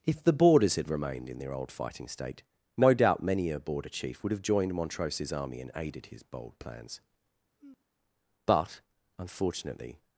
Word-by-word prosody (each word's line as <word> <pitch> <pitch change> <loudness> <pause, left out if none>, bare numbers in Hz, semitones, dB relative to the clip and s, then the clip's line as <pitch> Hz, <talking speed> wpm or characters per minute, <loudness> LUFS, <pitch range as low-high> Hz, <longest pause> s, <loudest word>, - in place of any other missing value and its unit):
If 160 -1 -2
the 170 - +6
Borders 145 - +7
had 80 - -4
remained 70 -5 -5
in 65 - -11
their 70 0 -8
old 65 -1 -8
fighting - - -9
state - - -10 0.4
no 130 +2 +8
doubt 120 -2 +4
many 90 -2 -1
a 75 - -5
Border 70 -2 -6
chief 60 - -8
would 100 - -3
have 105 -3 -3
joined 95 -2 +1
Montrose's 85 -3 -4
army 70 -4 -6
and 65 0 -13
aided 80 -1 -9
his - - -18
bold - - -15
plans. - - -13 1.5
But, - - +2 0.4
unfortunately 90 -9 -6
85 Hz, 165 wpm, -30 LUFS, 70-100 Hz, 1.5 s, no